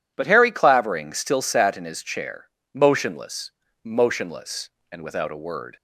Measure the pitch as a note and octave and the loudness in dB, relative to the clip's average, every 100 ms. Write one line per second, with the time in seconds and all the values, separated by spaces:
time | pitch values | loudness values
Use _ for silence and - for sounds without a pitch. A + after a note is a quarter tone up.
0 | _ - C3+ A3 A#3+ - D3+ B2+ A2 E2 | _ -8 4 6 4 4 6 6 2 -6
1 | D2+ - - C3+ - A#2+ G2+ F#2+ E2+ D#2+ | -6 -10 -4 -2 0 2 2 0 -12 -12
2 | - - C2+ - _ _ _ C3+ C#3+ C3+ | -10 -8 -8 -14 _ _ _ 4 4 4
3 | A#2 D2 A1+ - - _ _ _ A2+ A2+ | -2 -8 -12 -12 -14 _ _ _ -6 2
4 | A#2+ - F2+ C#2+ - - - _ _ E2+ | 2 0 -8 -10 -12 -12 -14 _ _ -14
5 | D#2 F2+ D#2 D2+ E2 D#2 B1 _ | -10 -6 -6 -8 -10 -10 -12 _